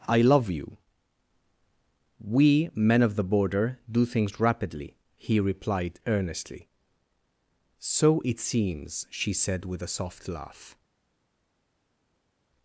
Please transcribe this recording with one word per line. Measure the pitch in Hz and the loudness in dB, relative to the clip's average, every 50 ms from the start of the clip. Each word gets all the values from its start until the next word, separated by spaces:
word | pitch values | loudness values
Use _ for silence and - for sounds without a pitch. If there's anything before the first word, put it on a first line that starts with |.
| - | 0
"I | - 117 117 | 2 4 4
love | 117 123 143 139 117 101 | 6 6 6 4 2 0
you. | 87 73 - - - _ _ _ _ _ _ _ _ _ _ _ _ _ _ _ _ _ _ _ _ _ _ _ _ _ _ _ _ _ | -6 -6 -8 -10 -16 _ _ _ _ _ _ _ _ _ _ _ _ _ _ _ _ _ _ _ _ _ _ _ _ _ _ _ _ _
We | - 101 110 135 147 147 143 147 165 - - | -8 -2 2 4 6 6 6 4 2 -2 -2
men | 107 107 110 117 120 | 2 4 4 6 6
of | 120 110 101 | 4 4 2
the | 107 95 | -2 0
border | 92 104 101 98 95 95 98 110 123 131 _ _ - | 2 2 2 2 2 0 0 0 -2 -4 _ _ -4
do | 110 120 120 | 0 0 0
things | 117 - 117 107 101 - - | 2 0 -2 -2 -2 -2 0
rapidly," | 110 117 117 - 113 85 80 73 71 - _ _ _ _ _ | 0 0 0 0 -6 -8 -8 -10 -12 -12 _ _ _ _ _
he | _ - - 113 107 | _ -4 0 0 2
replied | 98 98 92 95 - - 101 92 90 87 - - _ | 2 0 -2 -4 -4 -4 -2 -2 -4 -6 -8 -8 _
earnestly. | 120 110 101 95 85 78 - - - - - - _ _ _ _ _ _ _ _ _ _ _ _ _ _ _ _ _ _ _ _ _ _ | -2 -2 -2 -2 -4 -6 -8 -10 -12 -16 -18 -18 _ _ _ _ _ _ _ _ _ _ _ _ _ _ _ _ _ _ _ _ _ _
"So | _ - - - - 151 156 156 156 - | _ -8 -4 0 4 4 4 4 2 0
it | 123 120 - | -4 -4 -4
seems," | - - - 117 104 92 85 73 73 82 - - - _ | -6 -2 0 0 0 0 -4 -6 -10 -10 -10 -12 -12 _
she | - - - 104 95 | -8 -6 -4 -4 -2
said | - - - 92 92 92 | -2 -2 -2 -4 -4 -4
with | 92 92 85 90 | -8 -8 -8 -8
a | 87 - | -8 -6
soft | - 95 87 - - - | -6 -6 -8 -8 -10 -10
laugh. | - 87 73 71 - - - - - - _ _ _ _ _ _ _ _ _ _ _ _ _ _ _ _ _ _ _ _ _ _ _ _ _ _ _ _ _ _ _ _ _ _ _ _ _ | -10 -8 -8 -10 -14 -16 -20 -20 -20 -20 _ _ _ _ _ _ _ _ _ _ _ _ _ _ _ _ _ _ _ _ _ _ _ _ _ _ _ _ _ _ _ _ _ _ _ _ _